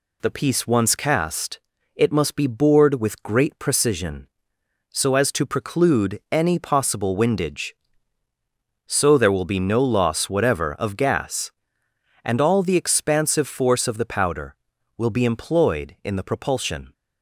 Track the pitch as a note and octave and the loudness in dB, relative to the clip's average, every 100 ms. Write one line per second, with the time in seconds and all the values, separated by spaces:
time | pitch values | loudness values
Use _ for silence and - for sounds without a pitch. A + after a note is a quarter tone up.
0 | _ _ A2+ - C#3+ A#2+ - A#2 A2+ - | _ _ -6 -2 -2 -2 0 0 2 0
1 | C#3+ C3 D#2+ - - - _ _ _ - | 0 0 -2 -6 -10 -12 _ _ _ -2
2 | D3 D3 C#3+ - C#3 A2 D3 D3+ D3 C3+ | 0 2 0 -2 -4 0 4 6 4 2
3 | G#2+ - - A2+ D3+ _ - C3 B2 F2 | -4 -6 -2 0 0 _ -4 0 -2 -2
4 | F2 C#2+ C#2 _ _ _ _ _ _ - | -6 -10 -16 _ _ _ _ _ _ -2
5 | C#3 C3 C#3 - C#3 C3+ - E3 F3 B2+ | 0 2 0 -2 -4 -4 -4 2 4 4
6 | G2 G2+ _ D#3 E3+ F3 - C#3 C3 G#2 | 2 -4 _ 0 2 0 0 0 0 -2
7 | G2 F#2+ A#2 G#2 D#2+ D2 - _ _ _ | -2 2 2 2 -4 -6 -12 _ _ _
8 | _ _ _ _ _ _ _ _ _ - | _ _ _ _ _ _ _ _ _ 0
9 | D3 D3 G#2+ F#2+ F2 F#2+ F#2 A2+ C3+ G#2 | 4 6 6 2 0 -2 2 2 2 2
10 | E2+ D#2 - F#2+ A#2+ F#2 D#2+ D2 A2 G2 | 2 0 -4 0 0 0 -4 -4 -8 -2
11 | C#3 F#2 - - - _ _ _ _ _ | -2 -2 -4 -10 -10 _ _ _ _ _
12 | _ _ - A#2+ D3+ G3 F3+ F3 - - | _ _ -4 0 2 2 2 0 0 -2
13 | - D3+ D3+ - C#3 - B2+ B2 - A2 | 0 0 0 -2 -4 -2 0 0 -2 -4
14 | A#2 - F2+ D2+ C#2 _ _ _ _ - | -6 -2 -2 -4 -12 _ _ _ _ -4
15 | A#2 G#2+ A#2+ A2+ - E3 C#3 D2+ C#2+ - | -4 0 -2 -2 -2 2 2 0 -8 -10
16 | - G2 - A2+ - C3 - D2+ C2 _ | -6 -6 -6 -6 -4 -4 -4 -8 -12 _
17 | _ _ | _ _